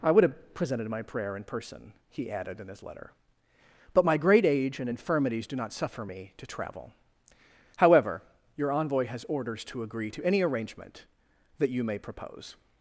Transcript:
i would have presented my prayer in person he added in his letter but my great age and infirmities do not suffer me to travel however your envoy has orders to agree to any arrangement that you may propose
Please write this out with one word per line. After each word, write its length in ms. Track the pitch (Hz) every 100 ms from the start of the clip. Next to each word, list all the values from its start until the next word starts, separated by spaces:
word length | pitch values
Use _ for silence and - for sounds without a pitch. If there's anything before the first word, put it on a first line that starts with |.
i 80 | 160
would 120 | 185
have 300 | 170 - -
presented 360 | - 147 120 110
my 120 | 110
prayer 340 | 110 123 101
in 80 | 98
person 500 | 104 117 - - - - _
he 220 | - 123
added 280 | 98 92 95
in 80 | 95
his 140 | 95
letter 280 | - - - _ _ _ _ _ _ _ -
but 120 | -
my 120 | 175 156
great 280 | 165 214
age 340 | 180 143 131 131
and 100 | 123
infirmities 580 | 120 - 156 135 113 110
do 100 | 131
not 160 | 110
suffer 340 | - - -
me 280 | 101 92 95 -
to 100 | -
travel 460 | - 95 - - _ _ _ _ _ _ _ _ -
however 460 | 175 165 104 82 - _ _ -
your 140 | 143
envoy 360 | 143 156 135 120
has 180 | 117
orders 400 | - 147 117 110
to 180 | - 127
agree 280 | 113 113 107
to 140 | -
any 180 | 180 196
arrangement 640 | 180 123 113 - 95 - - _ _ _ _ _
that 120 | 143
you 120 | 123
may 160 | 113 104
propose 580 | - - 113 - - - _ _